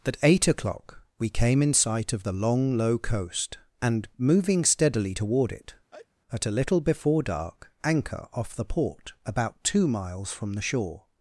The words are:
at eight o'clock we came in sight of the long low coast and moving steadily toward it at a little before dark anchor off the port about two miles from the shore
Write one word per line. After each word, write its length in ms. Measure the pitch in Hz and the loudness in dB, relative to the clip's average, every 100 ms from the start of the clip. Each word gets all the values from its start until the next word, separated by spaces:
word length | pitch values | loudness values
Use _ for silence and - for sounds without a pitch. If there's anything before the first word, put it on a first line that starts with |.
at 140 | - - | -4 2
eight 240 | 147 185 - | 4 6 4
o'clock 580 | - 104 - - - - _ | 2 -2 -6 -12 -20 -20 _
we 100 | 113 | -2
came 320 | - 120 135 | 4 4 4
in 140 | 147 | 4
sight 360 | 139 117 113 110 | 2 2 -2 -4
of 120 | 107 | -4
the 100 | 98 | -4
long 420 | 95 110 123 135 | -2 0 2 2
low 220 | 120 113 117 | 2 2 0
coast 600 | - 110 87 - - - _ _ | 0 -2 -4 -8 -8 -12 _ _
and 240 | 123 113 - - | -2 -2 -4 -2
moving 480 | 127 185 190 185 | 2 4 4 2
steadily 480 | - - 151 113 95 | 2 4 2 2 -2
toward 400 | 95 107 127 123 | -2 0 0 0
it 240 | - - - _ 320 - _ _ | -4 -16 -20 _ -20 -20 _ _
at 140 | 113 113 | -6 -2
a 60 | |
little 280 | 104 131 180 | -2 0 0
before 440 | 147 151 147 156 | 0 0 0 0
dark 480 | 127 78 85 _ - _ | -2 -6 -8 _ -20 _
anchor 460 | 151 160 - - - | -2 -2 -2 -10 -8
off 200 | - 110 | -8 -6
the 100 | - | -8
port 500 | 107 - 117 - - - | -4 -2 -2 -6 -20 -12
about 380 | - 110 113 - | -6 -4 -4 -4
two 240 | - 202 175 | -2 2 2
miles 480 | 110 92 92 98 | 0 -4 -10 -10
from 180 | - 107 | -8 -6
the 80 | 101 | -6
shore 460 | - 131 92 - _ _ | -4 -2 -4 -8 _ _